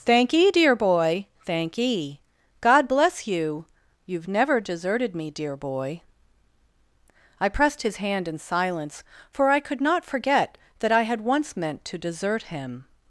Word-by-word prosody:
"Thank'ee 250 +10 +6
dear 330 -9 +6
boy, 180 -3 +2 0.2
thank'ee. 165 - -3 0.4
God 255 +4 +6
bless 295 +4 +2
you! 160 -4 -3 0.4
You've 175 -2 -7
never 245 +7 +2
deserted 200 +4 -3
me, 160 -2 -6
dear 150 -1 -7
boy." 135 +3 -7 1.4
I 195 - +2
pressed 290 +7 +1
his 225 -2 -2
hand 200 -3 -3
in 160 -1 -7
silence, 175 -3 -3 0.3
for 275 -1 +3
I 285 - +5
could 285 -1 -7
not 325 +5 +2
forget 275 -3 0 0.2
that 220 -1 0
I 225 +1 +6
had 235 0 -3
once 275 +6 -1
meant 155 -7 -6
to 180 - -8
desert 185 +6 -4
him. 135 - -11
200 Hz, 145 wpm, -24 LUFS, 165-255 Hz, 1.4 s, Thank'ee